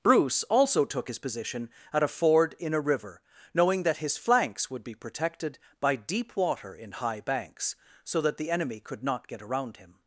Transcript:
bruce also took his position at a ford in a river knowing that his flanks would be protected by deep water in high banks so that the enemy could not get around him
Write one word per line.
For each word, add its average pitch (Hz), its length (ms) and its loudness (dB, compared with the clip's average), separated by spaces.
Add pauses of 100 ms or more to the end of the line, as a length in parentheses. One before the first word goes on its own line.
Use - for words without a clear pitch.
bruce 196 400 4
also 247 400 4
took - 260 -4
his 117 120 -10
position 117 520 -8 (220)
at 151 120 2
a 143 40 2
ford 160 520 4
in 156 140 -4
a 156 60 2
river 131 420 -2 (320)
knowing 180 300 2
that 160 140 2
his 151 200 -4
flanks 220 520 2
would 123 140 -8
be 117 100 -10
protected 151 640 -6 (220)
by 139 160 2
deep 202 400 -6
water 135 400 -2
in 104 160 -14
high 113 280 -4
banks - 560 -6 (280)
so 165 180 -2
that 151 160 0
the 156 140 -4
enemy 139 280 -2
could 120 240 -10
not 131 240 -4
get 107 140 -10
around 120 360 -6
him 90 180 -20 (100)